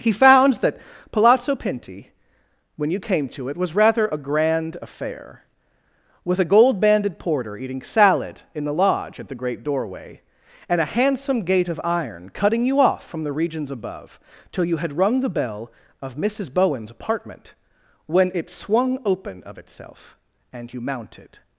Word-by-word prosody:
He 230 - +2
found 265 +4 +8
that - - -1 0.3
Palazzo 245 +5 +5
Pinti, 120 - -8 0.7
when 150 0 -2
you 190 +4 -2
came 180 - -1
to 130 -1 -8
it, 145 - -7
was 180 -1 -3
rather 220 +1 +4
a 150 - -4
grand 160 +3 -1
affair, - - -11 0.8
with 180 +1 -1
a 180 - +1
gold 220 +1 +6
banded 210 -3 +2
porter 125 - -3
eating 130 0 -8
salad 205 -4 +3
in 150 -2 -5
the 145 0 -3
lodge 190 +5 0
at - - -12
the 135 - -9
great 125 0 -6
doorway, 135 -10 -6 0.5
and 175 -1 +2
a 160 +6 -2
handsome 270 -1 +1
gate 180 -1 +1
of 170 - -5
iron 155 - -4
cutting 215 - +1
you 270 +3 +2
off 270 - +3
from 160 -2 -8
the 145 -1 -4
regions 155 -2 -4
above 130 -5 -11 0.3
till 180 - -1
you 170 -1 -1
had 160 -4 -5
rung 205 +9 +2
the 265 - -1
bell 120 - -5 0.3
of 135 -1 -9
Missus 205 +3 -3
Bowen's 135 - 0
apartment, 225 - -7 0.5
when 185 +3 +2
it 175 -1 -4
swung 250 +8 0
open 185 - -3
of - - -15
itself, - - -17 0.4
and 120 -1 -12
you 125 - -9
mounted. 120 -2 -9
175 Hz, 170 wpm, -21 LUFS, 140-215 Hz, 0.8 s, found